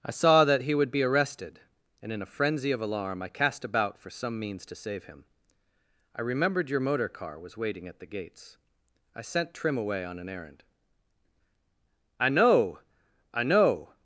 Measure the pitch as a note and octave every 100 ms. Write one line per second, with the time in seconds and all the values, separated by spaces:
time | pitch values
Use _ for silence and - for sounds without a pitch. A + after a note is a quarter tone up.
0 | - - E3 D#3+ D3 C#3 C3 D3 C3+ C#3
1 | C3 C#3 C#3 - E2+ D#2 _ _ _ _
2 | G#2+ A2 F#2+ - C#3+ D#3 C3+ B2 A2 G#2+
3 | F#2+ F#2 F#2 - C#3+ - A#2+ A2+ G#2 -
4 | - - B2 A2+ G#2+ F#2+ - - G#2+ G2+
5 | - C#2+ - _ _ _ _ _ _ _
6 | _ - A#2 C3 F3 F3+ C#3+ C3+ C3 C#3+
7 | A2 - E2+ D2+ F2+ - A2 F2+ F2 -
8 | E2+ G2+ E2 - - _ _ _ _ _
9 | _ - A#2+ E3+ E3+ - D#3+ C3 G#2 G2
10 | F2+ F2 F#2 F#2 D#2+ C#2 _ _ _ _
11 | _ _ _ _ _ _ _ _ _ _
12 | _ _ B2+ C#3+ A#3+ E3+ G2 D#2 _ _
13 | _ _ _ A#2 A#2+ G3 F3+ F2 C#2+ _